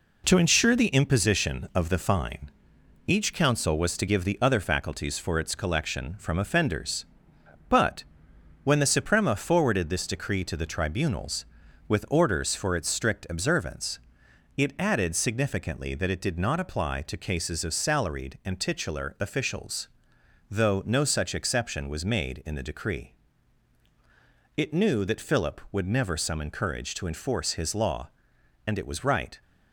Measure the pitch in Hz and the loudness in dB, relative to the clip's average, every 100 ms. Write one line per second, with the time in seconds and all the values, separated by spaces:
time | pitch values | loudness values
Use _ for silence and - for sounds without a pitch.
0 | _ _ - 180 170 - 233 240 226 135 | _ _ 4 6 6 6 6 4 4 4
1 | 139 127 98 98 - 65 - 92 85 92 | 4 4 4 2 0 -4 -2 0 2 0
2 | - 95 62 - 71 _ _ - - - | 2 0 0 -8 -14 _ _ -20 -20 -8
3 | - 196 - - 151 117 90 78 90 - | 0 2 2 2 4 4 2 2 0 0
4 | 101 104 90 98 127 127 85 73 78 73 | 0 2 2 2 2 2 2 -2 -2 -6
5 | 71 - - 82 78 - 95 80 - - | -6 -4 -2 -2 -2 -4 0 0 -2 -6
6 | 65 95 - 85 101 170 160 67 - - | -6 -8 -4 -2 0 0 0 -2 -4 -8
7 | - - - _ - - - 254 - - | -10 -20 -20 _ -20 -20 2 4 4 -2
8 | - - - - - - - 147 139 156 | -18 -20 -20 -20 -20 -4 2 4 4 2
9 | - 214 185 101 - 170 139 98 78 90 | 2 2 4 0 2 4 4 2 0 -2
10 | - 95 - 98 85 78 80 - 78 87 | -4 -6 -2 -2 -2 -4 -4 -2 -2 0
11 | 160 78 - - - - - - - 107 | -2 -2 -4 -8 -8 -20 -20 -20 0 0
12 | - 151 165 82 67 - 98 87 - - | 4 4 4 2 0 -2 0 0 -2 0
13 | 117 104 - 82 110 170 69 - - - | 0 -2 -6 -4 0 0 -2 -8 -10 -10
14 | - _ - - _ - 139 - 196 160 | -14 _ -20 -20 _ -2 -2 0 0 2
15 | 87 85 - 117 139 92 87 60 67 67 | 0 0 -2 0 -2 -2 -4 -6 -6 -2
16 | 92 90 101 82 98 165 185 - 76 67 | -2 0 -2 0 0 0 -2 -2 -2 -4
17 | 71 - - 87 - 82 85 - - 151 | -6 -8 -4 -2 -2 -4 -4 -2 0 0
18 | 95 69 65 - - 90 - 170 - 73 | 0 -4 -8 -8 -6 -4 -4 -4 -4 -4
19 | 69 - 101 143 - 92 - - - _ | -6 -6 -4 -4 -4 -6 -8 -10 -10 _
20 | _ _ _ _ _ 101 110 98 - 127 | _ _ _ _ _ 2 4 4 2 0
21 | 147 - 92 82 - 123 113 76 69 76 | 2 0 -2 -4 0 -2 -2 -6 -6 -4
22 | 90 113 65 64 - 73 - - 113 71 | 0 0 -2 -6 -6 -6 -6 -6 -6 -6
23 | - _ _ _ _ _ _ _ _ _ | -10 _ _ _ _ _ _ _ _ _
24 | _ _ _ _ _ - 151 160 214 117 | _ _ _ _ _ -4 0 2 2 2
25 | 98 110 - 139 76 - - 101 92 123 | 0 -2 2 2 2 -4 -4 -2 0 0
26 | 101 78 - 80 76 - 98 62 - - | 0 -2 -2 -2 -4 -4 -4 -4 -8 -6
27 | 90 80 - 107 - - 82 104 95 62 | -6 -4 -2 -2 -2 -4 -4 0 0 -2
28 | 65 _ _ _ _ _ - 101 65 76 | -8 _ _ _ _ _ -4 -4 -4 -4
29 | 135 117 60 - _ _ _ | 0 0 -2 -12 _ _ _